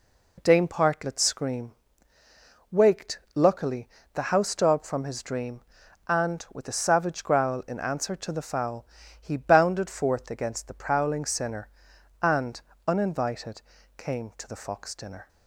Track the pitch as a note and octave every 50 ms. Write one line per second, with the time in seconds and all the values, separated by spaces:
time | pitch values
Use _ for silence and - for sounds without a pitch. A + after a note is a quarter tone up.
0 | _ _ _ _ _ _ _ - _ E3+ E3+ E3+ F3+ E3+ - - C#3 D#3 D3+ _
1 | - C3+ - - - - - - D3 C3+ B2+ A#2+ A#2+ A#2 _ _ _ _ _ _
2 | _ _ _ _ _ _ _ _ - - _ _ _ _ F3+ F#3 G#3+ G#3+ F#3+ -
3 | - - - - _ _ _ D3 D3+ F#3 F#3 - D#3+ C3+ B2+ B2 A2+ _ _ -
4 | _ _ _ - C#3+ - F#3 F#3+ G#3 - - - F#3 D#3+ D#3 D#3 - - - C#3
5 | C3+ C#3 C3 B2 - - C3 B2 B2 B2 A#2+ A#2+ _ _ _ _ - _ - _
6 | _ - E3+ E3+ E3+ E3+ E3+ E3 - - - - - - - - - - E3+ E3+
7 | E3+ F3+ E3 - - - D3+ C#3 C3+ C3 B2+ B2+ - - B2 A2+ - B2+ C#3 C#3+
8 | - - F#3+ - - - D#3+ D#3+ - - - C3 B2 A#2 A#2 A#2 - _ - -
9 | - - - - - - D3 C3+ - - E3 D#3+ E3 F3+ F#3 F#3+ F#3+ - - -
10 | D3 C3 C3 A#2+ - - A#2 - A#2+ A2+ A2+ - - - - - - - C#3+ C#3+
11 | D3 D3 D3+ D3+ D3+ - - - B2+ A#2 A2+ G#2+ G#2 _ _ _ _ - - _
12 | _ _ _ _ - E3+ D#3 C#3 C3 A#2+ A#2 - _ _ _ _ _ - F3 G3
13 | G3+ F#3+ D#3+ D3 B2 A#2+ A#2+ - - A#2 G#2+ - _ _ - - - _ _ -
14 | - - C3 A#2+ A2+ G#2+ _ - - - A2+ - - - G2+ - - - - -
15 | - G2+ F#2+ F#2 - _ _ _ _